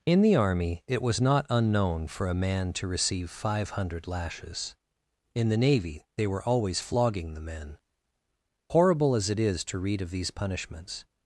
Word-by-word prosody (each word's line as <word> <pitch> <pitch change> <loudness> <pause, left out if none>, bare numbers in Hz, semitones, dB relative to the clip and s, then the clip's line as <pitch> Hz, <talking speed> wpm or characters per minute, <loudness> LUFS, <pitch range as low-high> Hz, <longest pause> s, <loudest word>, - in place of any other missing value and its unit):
In 175 +6 +6
the 215 -2 +7
army 90 - +1
it 130 - 0
was 120 -1 0
not 140 +2 +4
unknown 100 - +1
for 95 +3 -4
a 90 - -1
man 95 0 -1
to 95 - -4
receive 90 0 0
five 105 +1 -3
hundred 85 -3 -6
lashes: 85 -2 -7 0.6
in 115 -1 +1
the 110 +1 +2
navy 110 - +2
they 110 - 0
were 95 -1 -2
always 115 -7 +1
flogging 100 -10 -1
the 80 +1 -12
men. 80 -1 -11 0.9
Horrible 165 -5 +5
as 105 -3 +1
it 105 +1 -1
is 100 -8 +1
to 95 - -5
read 100 +2 -2
of 90 - -6
these 90 -1 -4
punishments 90 -3 -7
95 Hz, 175 wpm, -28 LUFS, 85-115 Hz, 0.9 s, the